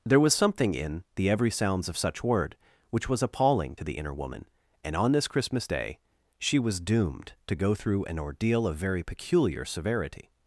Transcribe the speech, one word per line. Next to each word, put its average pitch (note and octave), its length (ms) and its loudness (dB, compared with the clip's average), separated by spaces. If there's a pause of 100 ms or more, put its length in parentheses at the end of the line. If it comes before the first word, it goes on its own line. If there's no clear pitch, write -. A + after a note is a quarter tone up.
There C3 160 6
was D3+ 140 6
something D3 400 2
in D2+ 300 -4 (120)
the F#2+ 140 2
every G#2+ 220 2
sounds F#2+ 360 0
of E2+ 100 -6
such - 260 -2
word A2+ 320 0 (340)
which - 180 -2
was B2+ 160 0
appalling A#2 520 0
to - 120 -12
the D2+ 140 -6
inner D2 160 -6
woman. C2+ 320 -8 (380)
And D#2 100 -4
on F3+ 180 2
this D3 160 0
Christmas C3 380 -4
day A#1+ 360 -6 (380)
she - 220 0
was G#2+ 200 0
doomed F#2 520 0 (160)
to F2 80 -2
go G2 180 2
through G2+ 300 0
an E2 160 -6
ordeal A2 480 0
of D2+ 80 -2
very F#2 260 -2
peculiar F2+ 680 0
severity. F2 680 -6 (160)